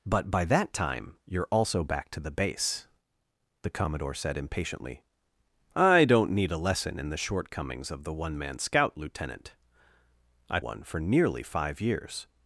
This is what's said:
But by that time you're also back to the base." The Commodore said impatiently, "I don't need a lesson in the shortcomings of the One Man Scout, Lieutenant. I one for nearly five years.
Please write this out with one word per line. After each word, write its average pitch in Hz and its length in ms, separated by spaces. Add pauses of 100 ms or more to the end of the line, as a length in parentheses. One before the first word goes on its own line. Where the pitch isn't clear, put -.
But 101 260
by 92 140
that 147 280
time 64 520
you're 90 260
also 107 320
back 71 280
to - 80
the 76 120
base." - 560 (720)
The - 80
Commodore 76 460
said 73 220
impatiently, 71 680 (720)
"I 180 300
don't 117 260
need 95 200
a 85 60
lesson 90 420
in 73 100
the 76 80
shortcomings 67 760
of 73 120
the 78 100
One 80 240
Man 69 220
Scout, - 380
Lieutenant. - 580 (920)
I 90 100
one 53 240
for - 180
nearly 92 420
five 76 380
years. - 460 (180)